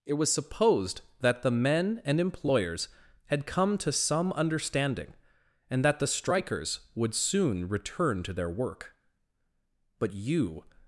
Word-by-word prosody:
It 145 - -2
was 155 +1 +3
supposed 140 - +2 0.2
that 125 -1 +2
the 130 - +3
men 160 - +2
and 145 +2 +2
employers 135 - 0 0.4
had 145 -1 -1
come 190 +3 +2
to 160 -5 -1
some 165 +6 +2
understanding, 150 -4 -1 0.6
and 130 +3 +1
that 150 0 +4
the 140 - +1
strikers - - -1
would 115 -1 -1
soon 115 - +2
return 100 -2 -1
to 95 - -7
their 85 -1 -3
work. 85 - -6 1.0
"But, - - -2
you 100 - -2
140 Hz, 140 wpm, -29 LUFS, 105-160 Hz, 1.0 s, that